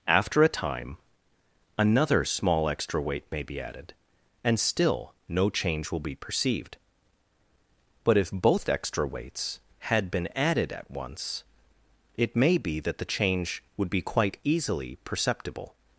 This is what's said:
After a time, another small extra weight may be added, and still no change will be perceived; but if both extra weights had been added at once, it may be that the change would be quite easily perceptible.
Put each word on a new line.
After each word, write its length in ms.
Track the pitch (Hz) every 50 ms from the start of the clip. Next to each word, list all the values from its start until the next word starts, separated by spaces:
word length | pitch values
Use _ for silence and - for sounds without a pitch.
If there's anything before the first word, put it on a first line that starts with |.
| _
After 360 | - 82 92 107 - - 151 156
a 60 | 160
time, 480 | - - - 76 65 62 60 64 71 - _ _ _ _ _ _ _ _ _ _ _ _ _ _ _
another 480 | - 107 107 110 127 151 156 135 87 -
small 440 | - - - - 92 85 80 78 78
extra 320 | 76 - - - - 78
weight 240 | 71 71 71 71 - _
may 120 | - 76 69
be 180 | - 69 69
added, 320 | 64 57 - 65 71 - - _ _ _ _ _ _ _ _ _ -
and 160 | 120 117 104
still 540 | - - - - 175 151 80 58 - - _ _ _ -
no 200 | 85 90 98 104
change 420 | - - - 90 80 78 78 -
will 80 | 90 80
be 160 | 76 78 69
perceived; 600 | _ - - - - - 135 117 73 - - - _ _ _ _ _ _ _ _ _ _ _ _ _ _ _ _ _ _ _ _ _ _ _ _ _ _
but 140 | 113 107
if 140 | 101 95 -
both 380 | - 92 - 113 170 - - -
extra 360 | 71 71 - - - - 76
weights 540 | 69 65 62 58 - _ - - - - - _ _ _ _
had 300 | - - 117 110 98 87
been 180 | - 92 87 85 -
added 360 | 123 143 160 165 123 87 73
at 180 | - 50 - -
once, 540 | 67 67 65 62 67 - - - - - - _ _ _ _ _ _ _ _ _ _ _ _ _ _
it 200 | - 117 113 -
may 220 | 117 127 165 180
be 220 | 156 110 87 76 78
that 180 | - 87 82
the 80 | - -
change 580 | - - - 107 95 95 90 87 - - - _ _ _
would 120 | - 101 87
be 120 | - 92
quite 360 | - - - 123 107 101 - _ _
easily 540 | 143 156 170 - - 92 73 65 62 64 _ _
perceptible. 720 | - - - - 127 117 - - - - - 95 - _ _ _ _ _